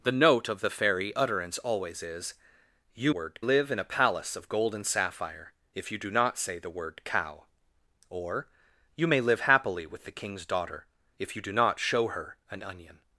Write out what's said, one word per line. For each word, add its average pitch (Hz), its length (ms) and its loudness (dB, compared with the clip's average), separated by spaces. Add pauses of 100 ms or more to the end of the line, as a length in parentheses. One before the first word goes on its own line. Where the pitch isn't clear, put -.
The 123 80 2
note 131 380 6
of 98 120 -4
the 104 100 0
fairy 101 440 2
utterance 98 440 0
always 95 420 -4
is, 85 320 -8 (640)
"You 139 180 2
word 80 260 -6
live 139 320 2
in 110 80 -2
a - 140 -6
palace 104 420 2
of 90 140 -12
gold 110 260 2
and 104 100 -8
sapphire, 82 680 -4 (200)
if - 160 -8
you 107 80 -6
do 104 140 -4
not 120 260 4
say 87 220 -4
the 85 160 -10
word 80 300 -8
cow'"; 78 400 -2 (640)
or 90 400 -6 (480)
"You 165 100 0
may 147 140 4
live 117 200 4
happily 104 440 4
with - 180 -12
the - 140 -12
King's 98 280 -8
daughter, 87 400 -4 (340)
if - 160 -6
you 104 80 -6
do 98 80 -6
not 110 260 2
show 117 300 0
her 92 300 -8 (120)
an 101 140 -12
onion." 85 380 -16 (160)